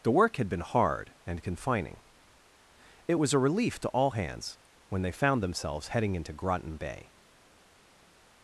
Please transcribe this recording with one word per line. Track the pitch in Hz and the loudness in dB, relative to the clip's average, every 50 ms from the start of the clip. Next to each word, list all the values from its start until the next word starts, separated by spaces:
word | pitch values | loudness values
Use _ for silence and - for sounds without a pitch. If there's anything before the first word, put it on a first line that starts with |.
| - | 4
The | 117 | 4
work | 120 170 220 226 - | 6 6 4 4 2
had | - 120 92 | -2 -2 -2
been | 98 87 82 | -2 -4 -4
hard | - - 123 107 82 67 53 52 - - - - | 0 2 4 4 4 2 -2 -6 -12 -18 -14 -8
and | - 85 85 - | -6 -6 -6 -4
confining. | 98 87 - - 135 123 104 80 53 50 - - - - - - - - - _ - _ _ - _ - - - - - - - | -6 -8 -4 -2 0 0 0 -2 -4 -10 -16 -20 -20 -20 -20 -20 -20 -20 -20 _ -20 _ _ -20 _ -20 -20 -20 -20 -20 -10 -2
It | - 170 | 0 2
was | 160 156 127 143 | 2 2 4 4
a | 139 | 4
relief | 127 139 165 214 247 156 - - | 4 4 2 2 0 0 -2 -4
to | - 110 | -6 -2
all | - 123 135 139 | 2 2 2 2
hands | 107 110 92 69 64 57 - - - - - _ _ - - | 2 -2 -4 -4 -6 -8 -10 -12 -14 -16 -20 _ _ -20 -10
when | _ 95 95 | _ -2 -2
they | 92 92 | -2 -2
found | 85 - 143 139 139 123 98 | 0 2 2 2 2 2 0
themselves | 90 85 - - 80 73 76 - - | -2 -2 -4 -4 -4 -6 -6 -8 -2
heading | - 117 110 101 95 | -2 0 0 0 0
into | 85 78 - | -2 -4 -6
Groton | 78 76 92 92 90 90 - 82 78 | -8 -4 -2 0 0 0 -2 -8 -8
Bay. | 76 78 71 55 - - - _ - _ _ _ _ _ _ _ - - _ _ _ _ - - - - - _ - - _ - _ | -8 -8 -8 -8 -10 -16 -20 _ -20 _ _ _ _ _ _ _ -20 -20 _ _ _ _ -20 -20 -20 -20 -20 _ -20 -20 _ -20 _